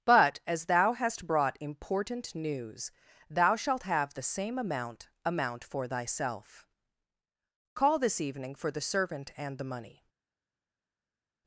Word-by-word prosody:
But 235 -12 +8
as 165 -1 -1
thou 180 +6 +6
hast 230 -6 -2
brought 150 -6 +2
important 195 +11 -4
news 145 -9 -5 0.4
thou 175 +6 +6
shalt 260 +2 -1
have 145 -6 0
the 135 - -9
same 200 - 0
amount 130 - -5 0.2
amount 130 -9 -1
for 135 0 -5
thyself. 125 -1 -4 1.1
Call 290 +3 +5
this 230 - +2
evening 135 -2 -6
for 155 +3 -3
the 150 +1 -6
servant 165 -4 -1
and 140 -2 -7
the 135 -1 -7
money." 125 -3 -11
155 Hz, 130 wpm, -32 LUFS, 135-200 Hz, 1.1 s, But